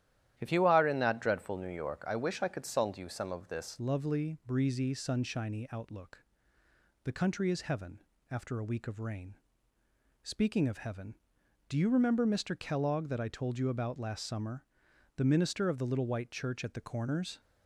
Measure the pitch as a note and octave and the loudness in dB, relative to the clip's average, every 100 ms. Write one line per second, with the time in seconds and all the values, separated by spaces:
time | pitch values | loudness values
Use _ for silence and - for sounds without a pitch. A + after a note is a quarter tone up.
0 | _ _ _ _ - E3+ F3+ E3 D#3 C#3 | _ _ _ _ 0 4 8 8 8 4
1 | A#2+ A2+ A#2 G2 - F#2+ F#2 F2 D2+ D2 | 4 4 2 2 0 -4 -4 -2 -4 -4
2 | - A2+ D3 F#3+ F#3 - - - A2 F#2+ | -4 -2 -2 -2 -4 -4 -2 0 0 -2
3 | F2+ - G2 F2+ F#2+ E2 - - A#2+ C#3 | -10 -6 -6 -6 -6 -6 -6 -6 -2 -2
4 | D3+ D3+ D#3 D#3+ A#2+ B2+ C3+ B2+ C3 C3+ | 0 -2 -2 -6 -2 2 2 2 -2 -2
5 | - B2 B2 B2 A2 G#2+ A#2+ A2+ A2+ G#2 | -2 0 0 -4 -4 -6 -6 -8 -8 -12
6 | F2 - _ _ _ _ _ _ _ _ | -14 -20 _ _ _ _ _ _ _ _
7 | - - F#3 F3+ F#3+ F3+ - B2+ F2 F2+ | -10 0 0 2 0 0 -2 -4 -4 -14
8 | _ _ _ B2 - A#2 G#2+ A#2 A#2+ G#2 | _ _ _ -8 -4 -4 -2 -2 -4 -6
9 | A2+ G2+ F2+ G#2 _ _ _ _ _ _ | -6 -6 -10 -16 _ _ _ _ _ _
10 | _ _ - - G#3+ G#3+ C3+ G#2+ A2+ F#2+ | _ _ -14 0 2 4 2 2 -6 -6
11 | F#2 - _ _ _ _ _ C#3 G3+ B3+ | -10 -14 _ _ _ _ _ 2 4 4
12 | A#3+ A#3 A3+ G#3 - F3 - C#3+ D3 D3+ | 4 4 4 2 -2 -6 -2 0 2 0
13 | D#3 A#2+ A2+ - B2+ B2 C3 B2 A#2 B2+ | -2 -2 -4 -2 -2 0 0 0 -2 -4
14 | A2 G#2 - A2 G#2+ B2+ _ _ _ _ | -6 -6 -4 -4 -4 -6 _ _ _ _
15 | _ - C3+ D#3 F3+ - F#3+ C3+ B2+ C3 | _ 0 4 4 2 0 0 0 0 0
16 | A#2+ A#2 A#2+ - B2+ B2 A2+ - - A#2+ | 0 -2 -4 -6 -6 -4 -6 -8 -6 -4
17 | B2 D3+ F3+ - _ _ | -2 -2 -2 -10 _ _